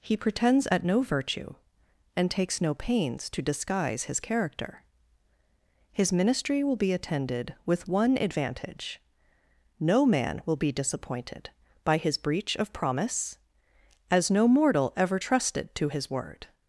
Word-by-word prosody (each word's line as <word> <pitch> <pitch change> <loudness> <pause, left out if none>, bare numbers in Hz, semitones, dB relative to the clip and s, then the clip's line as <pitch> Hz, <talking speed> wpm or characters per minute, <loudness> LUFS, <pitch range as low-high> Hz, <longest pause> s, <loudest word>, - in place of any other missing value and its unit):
He 220 - -1
pretends 240 +6 +3
at 180 -1 +2
no 195 +8 +3
virtue, 140 - -3 0.6
and 180 0 +1
takes 185 -2 -1
no 155 -3 +1
pains 205 - -2
to - - -5
disguise 165 +5 -2
his - - -2
character 225 -8 -4 1.1
His 195 -2 +2
ministry 260 +10 +2
will 270 -4 +1
be 195 -3 +1
attended 135 -9 -4
with 175 +3 0
one 225 +8 +3
advantage, 150 - -4 0.8
no 225 - +4
man 230 - +2
will 160 -1 +1
be 145 0 0
disappointed 135 -3 -5 0.3
by 155 0 +4
his 160 -3 0
breach 165 +7 -1
of 215 0 -3
promise, 140 - -2 0.7
as 180 +1 +4
no 210 +4 +5
mortal 255 - +5
ever 190 +1 +1
trusted 255 +6 0
to 150 - -1
his 145 -2 -5
word. 130 -1 -8
185 Hz, 140 wpm, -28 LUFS, 150-230 Hz, 1.1 s, no